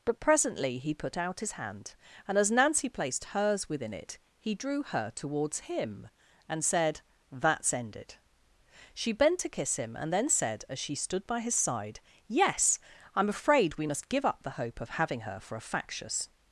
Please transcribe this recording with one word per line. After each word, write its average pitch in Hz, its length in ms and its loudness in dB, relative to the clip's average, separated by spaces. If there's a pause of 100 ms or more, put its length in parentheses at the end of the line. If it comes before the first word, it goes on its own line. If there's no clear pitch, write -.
But 226 160 0
presently 226 600 4
he 151 140 -2
put 151 220 -4
out 180 260 -4
his 208 120 -6
hand, 104 400 -10 (340)
and 196 100 4
as 202 140 6
Nancy 269 380 4
placed - 360 -4
hers 208 440 0
within 117 240 -4
it, - 240 -12 (220)
he 220 160 -2
drew 285 280 -2
her 110 300 -4
towards 147 560 -4
him, 113 380 -4 (420)
and 156 160 -2
said, 160 360 2 (300)
"That's 156 400 2
ended!" 120 440 -8 (800)
She - 160 -2
bent 302 280 4
to 330 100 -6
kiss - 260 -4
him, 113 220 -6
and 160 160 -2
then 240 160 2
said, 113 400 0
as 131 100 -6
she 147 160 -4
stood - 320 -4
by 233 140 -2
his 226 140 -2
side, 110 440 -2 (280)
"Yes, - 520 2 (340)
I'm 202 140 4
afraid 208 500 4
we 156 100 -2
must - 240 -4
give 269 140 2
up - 200 0
the 135 180 -6
hope 117 180 -4
of 117 100 -6
having 156 320 -2
her 101 180 -8
for - 160 -10
a 110 60 -8
factious. - 680 -6 (220)